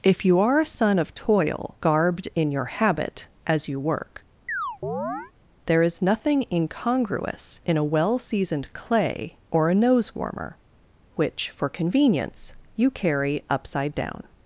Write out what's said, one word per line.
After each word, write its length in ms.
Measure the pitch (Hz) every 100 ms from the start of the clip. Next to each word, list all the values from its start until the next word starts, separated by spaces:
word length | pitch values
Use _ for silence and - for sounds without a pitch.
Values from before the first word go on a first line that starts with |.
If 220 | 190 185
you 140 | 185 175
are 200 | 214 285
a 60 |
son 320 | 311 - 214 196
of 180 | 151
toil 600 | - - 208 151 - - -
garbed 480 | 165 156 170 175 -
in 180 | - 151
your 280 | 139 123 -
habit 480 | 220 156 - - - _ -
as 220 | 156 -
you 140 | 135
work, 420 | 147 151 - - - _ - - 1077 855 381 466 659 762 466 _ _ _ -
there 160 | 165
is 200 | 170 -
nothing 420 | 180 220 294 285 240
incongruous 1080 | 170 160 - 240 262 214 - - - - -
in 140 | - 156
a 60 |
well 340 | 151 156 175 247
seasoned 540 | - 208 190 147 135
clay 640 | - - 226 151 - 170 - _
or 200 | 160 160
a 40 |
'nose 400 | 190 240 254 214
warmer,' 440 | - - - - - _ _ _ _ _
which, 380 | - 156 - -
for 200 | - 143
convenience, 840 | - 165 254 285 156 85 - - - - -
you 140 | 262
carry 520 | - 180 143 139 147 -
upside 460 | 143 - 143 143
down. 320 | 147 - - - _